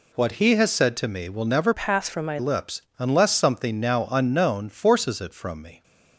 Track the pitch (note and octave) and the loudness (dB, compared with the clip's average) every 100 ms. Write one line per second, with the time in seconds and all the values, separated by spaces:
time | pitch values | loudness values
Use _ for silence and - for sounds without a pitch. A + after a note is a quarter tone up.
0 | _ - A#2 - G#3+ A3 A3 - B2+ - | _ -2 -2 2 4 4 2 2 0 0
1 | B2 F#2+ F2 G#2 A2+ C3 F3 A3+ - G3 | -4 -4 -6 -4 0 2 2 -2 -2 -2
2 | - E3+ D#3 D3 C3+ B2 - - _ - | -2 -6 -6 -4 -2 -2 -4 -14 _ -6
3 | B2+ D3 G3+ - D3+ B2 B2 G#2+ A#2+ B2 | 0 2 2 4 2 0 -4 -2 0 0
4 | - C3 B2+ C#3+ F3 G2+ G#2 - G#3 A#3 | 0 0 2 2 0 -2 -8 0 2 4
5 | - G#2 F2+ - F#2+ D#2 D#2+ - _ _ | 0 -6 -10 -10 -10 -10 -14 -20 _ _
6 | _ | _